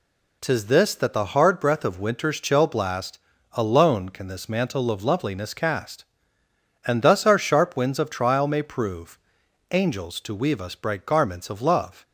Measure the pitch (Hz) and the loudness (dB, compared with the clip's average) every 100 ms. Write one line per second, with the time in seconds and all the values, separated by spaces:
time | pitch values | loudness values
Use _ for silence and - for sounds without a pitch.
0 | _ _ _ _ - 123 101 143 202 - | _ _ _ _ -2 -2 4 4 4 0
1 | 127 110 98 139 170 190 143 156 113 90 | -2 -2 0 4 4 4 0 0 -4 -4
2 | 104 123 156 139 - 143 156 113 95 92 | -6 -4 -4 -4 2 4 4 0 -2 -4
3 | - - _ _ _ - 110 127 165 107 | -8 -16 _ _ _ -4 2 4 6 2
4 | 90 - 95 95 - 110 123 139 120 101 | -4 -12 -12 -12 -6 -4 -4 -2 -2 -2
5 | 110 180 104 95 104 - 165 139 - - | 0 0 -2 -6 -10 -4 -4 -4 -8 -20
6 | _ _ _ _ _ _ _ _ - 120 | _ _ _ _ _ _ _ _ -2 4
7 | 143 196 214 202 - 147 170 - 127 139 | 4 6 4 4 4 2 2 0 -2 -2
8 | 147 - 120 135 143 147 147 - 107 87 | -4 0 0 2 0 -2 -4 -4 -4 -4
9 | 82 - _ _ _ _ _ 92 190 104 | -14 -20 _ _ _ _ _ 0 0 -2
10 | 85 - - 104 143 131 90 - 110 101 | -8 -10 -10 -4 -2 -4 -6 -6 -6 -6
11 | - 156 123 90 - 101 139 170 82 - | 0 0 2 -4 -10 -4 0 0 -2 -14
12 | _ | _